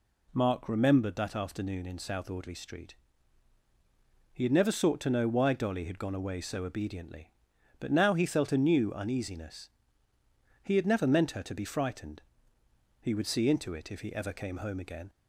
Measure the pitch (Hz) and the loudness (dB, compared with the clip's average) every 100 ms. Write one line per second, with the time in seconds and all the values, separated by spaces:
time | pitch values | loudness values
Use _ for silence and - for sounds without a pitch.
0 | _ _ _ 131 123 123 - 110 131 139 | _ _ _ 2 2 2 -2 2 6 6
1 | 107 95 104 107 98 - 98 92 90 90 | 4 -2 -4 -2 -4 -4 -4 -4 -6 -8
2 | - 95 90 92 90 87 - 85 - - | -6 -6 -4 -8 -8 -12 -12 -14 -14 -20
3 | _ _ _ _ _ _ _ _ _ _ | _ _ _ _ _ _ _ _ _ _
4 | _ _ _ - 123 147 202 - 175 147 | _ _ _ -2 4 4 4 4 2 2
5 | 143 120 117 120 135 131 107 92 85 95 | 0 2 4 4 2 2 -2 -4 -6 -6
6 | 98 95 98 90 - 101 90 104 104 92 | -4 -4 -4 -6 -6 -6 -4 -4 -4 -6
7 | 82 80 80 _ _ _ _ _ - 147 | -12 -16 -18 _ _ _ _ _ 0 4
8 | 202 170 175 156 139 139 143 165 104 87 | 4 4 2 0 2 2 4 4 2 -2
9 | 101 127 101 87 80 - - _ _ _ | -4 -4 -6 -10 -12 -16 -20 _ _ _
10 | _ _ _ _ _ _ - 196 185 226 | _ _ _ _ _ _ 0 2 4 2
11 | 135 156 165 104 - 98 101 - 131 - | 6 4 4 -2 -6 -6 -4 -2 -2 -4
12 | 78 76 _ _ _ _ _ _ _ _ | -14 -14 _ _ _ _ _ _ _ _
13 | - 107 107 123 117 151 - 80 - 101 | -2 -2 0 2 2 2 -2 -10 -10 -10
14 | 107 - 98 87 101 92 104 95 87 85 | -6 -6 -6 -6 -8 -6 -6 -6 -8 -12
15 | 95 _ | -12 _